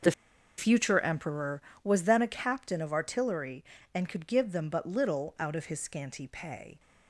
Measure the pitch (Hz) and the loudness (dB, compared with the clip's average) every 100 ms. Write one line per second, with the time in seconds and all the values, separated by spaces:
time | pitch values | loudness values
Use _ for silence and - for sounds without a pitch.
0 | 175 - _ _ _ - 214 233 - 190 | 4 2 _ _ _ -2 4 4 4 2
1 | 160 160 165 147 143 143 - - 202 202 | 2 -2 -4 -4 -4 -6 -12 -8 2 4
2 | 170 226 233 - 254 262 - 165 156 151 | 6 6 4 0 -2 -4 -4 -4 0 -2
3 | 160 247 254 170 131 131 - - - 185 | 0 -2 0 -2 -6 -10 -16 -20 -8 -4
4 | 180 180 156 247 226 175 156 160 - 202 | -4 -4 0 2 2 -2 -2 -2 -2 0
5 | 269 147 147 - 156 160 - 156 - 151 | 0 0 -4 -6 -4 -4 -6 -8 -6 -8
6 | 139 - 139 - 170 123 107 - _ _ | -8 -10 -12 -10 -12 -12 -14 -20 _ _